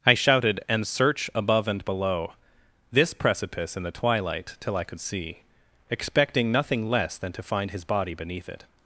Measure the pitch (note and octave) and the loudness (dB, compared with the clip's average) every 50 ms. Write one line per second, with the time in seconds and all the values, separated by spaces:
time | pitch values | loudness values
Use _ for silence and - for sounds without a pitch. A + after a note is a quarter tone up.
0 | _ B2+ B2 - - C#3+ C3+ C3 A2+ A2 G2+ - - - A2 A2 G#2+ - - - | _ 6 4 6 6 6 6 6 4 2 0 0 -2 -2 0 0 0 -2 2 2
1 | B2+ C#3+ D#3 - - - _ A2+ G#2 G#2 A2 A2 G2+ G#2+ G#2 G2+ - - G2 F#2+ | 2 2 2 0 -6 -4 _ -2 2 4 2 2 2 0 -4 -2 -2 -4 -2 -2
2 | F#2+ F#2+ F#2 E2+ E2+ - - _ _ _ _ _ _ _ _ _ _ _ A#2 C3 | 0 0 0 -2 -4 -6 -10 _ _ _ _ _ _ _ _ _ _ _ 4 4
3 | D#3+ E3+ - _ - B2 G2 - G#2 F#2 - - E2+ E2 - F#2+ F2 F2 - - | 4 4 0 _ 2 2 2 2 -4 -6 -4 -6 -6 -6 -6 -6 -6 -6 -6 -2
4 | - A#2+ A#2 G#2+ F#2+ E2+ D#2+ E2 - - - _ - A#2 G2+ F#2 E2+ - F#2 E2 | 0 2 2 2 0 -2 -4 -6 -8 -12 -16 _ -6 -4 -4 -4 -4 -6 -10 -12
5 | - - G#2 F#2+ E2+ E2 - - _ _ _ _ _ _ _ _ _ _ B2 - | -10 -8 -6 -6 -6 -8 -12 -16 _ _ _ _ _ _ _ _ _ _ -6 -6
6 | - - _ D3+ C#3+ - - C3+ A#2 A2+ A2+ C3 D3 - C#3 A#2 A2 G#2+ B2 A#2 | -6 2 _ 4 4 4 2 2 2 4 2 2 2 2 -2 -2 0 0 0 0
7 | F2+ D#2 - - - F#2 - - - - A2 G2+ G2 G2 G#2 F#2+ F2 - G#2 G2+ | 0 -2 -6 -8 -8 -8 -8 -10 -6 -4 -2 -2 -2 -4 -6 -8 -4 -2 -2 -2
8 | F#2+ F2+ E2 D#2+ E2 E2+ F2+ F#2 F#2 - E2+ - - _ _ _ _ | -2 -4 -6 -8 -8 -8 -8 -8 -10 -12 -14 -14 -18 _ _ _ _